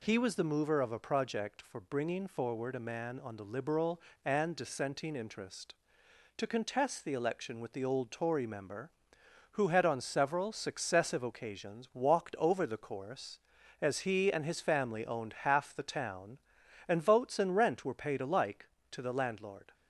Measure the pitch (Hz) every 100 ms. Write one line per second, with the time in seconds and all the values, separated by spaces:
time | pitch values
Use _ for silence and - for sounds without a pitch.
0 | - 233 247 190 165 147 151 151 123 117
1 | - 139 131 113 104 - - 117 95 143
2 | 156 185 190 - 123 113 120 127 113 117
3 | 117 127 135 110 101 127 131 156 165 170
4 | - - 151 143 160 151 120 - 139 139
5 | 160 143 110 - 95 - - - _ _
6 | _ - - - 226 233 214 - - -
7 | 165 131 120 - - 113 117 - 131 131
8 | 120 - 170 156 117 104 95 101 139 _
9 | _ _ - - _ - 196 180 175 131
10 | - 151 139 175 202 - - - - 170
11 | 165 160 123 - 117 95 101 107 127 127
12 | 131 165 - - 160 190 147 107 - 101
13 | 98 110 - - _ _ - - 151 -
14 | 190 190 196 160 151 165 - 147 123 110
15 | - 117 110 - 139 143 - - - 156
16 | 117 92 98 135 _ _ - - - 170
17 | 156 220 254 - 190 185 226 123 139 123
18 | 147 135 131 180 104 - - _ _ -
19 | 123 127 127 107 104 98 - _